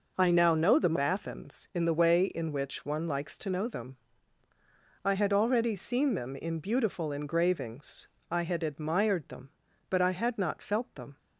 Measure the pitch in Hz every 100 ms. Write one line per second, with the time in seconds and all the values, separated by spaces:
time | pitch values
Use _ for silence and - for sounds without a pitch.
0 | _ - 180 170 175 160 165 277 185 160
1 | 143 185 131 120 147 - - 175 170 156
2 | 165 175 190 - 160 143 139 - 143 151
3 | 165 139 143 - 196 185 220 135 123 135
4 | _ _ _ _ _ _ _ _ _ _
5 | 196 190 202 202 226 247 233 202 - 247
6 | 285 170 123 135 165 165 175 247 214 -
7 | 156 143 147 165 175 180 117 120 - -
8 | - _ _ 175 170 170 160 143 151 175
9 | 214 185 - 135 131 _ _ _ _ 185
10 | 180 180 233 240 175 - - 214 240 -
11 | 127 139 _